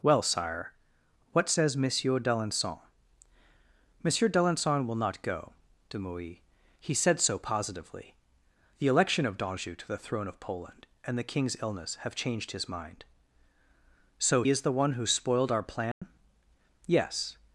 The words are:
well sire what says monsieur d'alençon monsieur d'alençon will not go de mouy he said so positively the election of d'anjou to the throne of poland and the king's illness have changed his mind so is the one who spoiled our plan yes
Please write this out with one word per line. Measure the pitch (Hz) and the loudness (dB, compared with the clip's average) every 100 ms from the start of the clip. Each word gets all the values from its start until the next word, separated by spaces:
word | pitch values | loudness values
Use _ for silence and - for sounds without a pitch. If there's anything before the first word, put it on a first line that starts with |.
well | 147 139 | 6 4
sire | - - 85 82 - _ _ _ _ _ _ | 4 -2 -2 -6 -8 _ _ _ _ _ _
what | 165 175 | 0 2
says | - 156 131 | 2 2 2
monsieur | 135 - 131 131 | 0 2 2 2
d'alençon | 120 117 107 - 95 78 - _ _ _ - _ _ _ _ _ _ _ | 2 0 0 -2 -4 -6 -16 _ _ _ -20 _ _ _ _ _ _ _
monsieur | 170 - 226 | 0 4 4
d'alençon | 180 175 165 156 143 120 | 6 4 4 2 2 2
will | |
not | 113 107 - | 2 0 0
go | 113 85 - - _ _ _ | -4 -4 -6 -20 _ _ _
de | 107 | -6
mouy | 92 87 85 87 _ _ _ _ | -6 -6 -8 -12 _ _ _ _
he | - | -4
said | 143 180 165 | 2 2 4
so | - 98 | 2 0
positively | - 110 104 90 - 95 - _ _ _ _ _ _ _ | -2 -2 -2 -8 -12 -14 -16 _ _ _ _ _ _ _
the | 139 | 4
election | 135 190 - | 4 4 2
of | 127 95 | 0 -2
d'anjou | 98 92 - | -4 -4 -8
to | 87 - | -10 -8
the | 101 | -8
throne | - 110 98 | -4 -4 -4
of | - | -10
poland | - 90 85 - - _ | -10 -8 -10 -18 -20 _
and | - 120 | -6 -6
the | 117 | -4
king's | 147 131 - | -2 -2 -2
illness | 113 98 80 - 120 | -6 -6 -8 -8 -8
have | |
changed | - 123 113 - | -6 -6 -6 -8
his | 95 - | -10 -8
mind | 87 80 - - _ _ _ _ _ _ _ _ _ _ _ | -8 -10 -16 -20 _ _ _ _ _ _ _ _ _ _ _
so | - 131 120 | 2 4 4
is | 135 | 2
the | 151 | 0
one | 131 143 | 0 0
who | 120 110 | 0 0
spoiled | - - 123 131 | 0 2 2 2
our | 113 | 0
plan | - - 113 - - _ _ _ _ _ _ _ - | -2 -6 -6 -6 -12 _ _ _ _ _ _ _ 2
yes | 165 92 - - - _ | 2 2 -6 -8 -12 _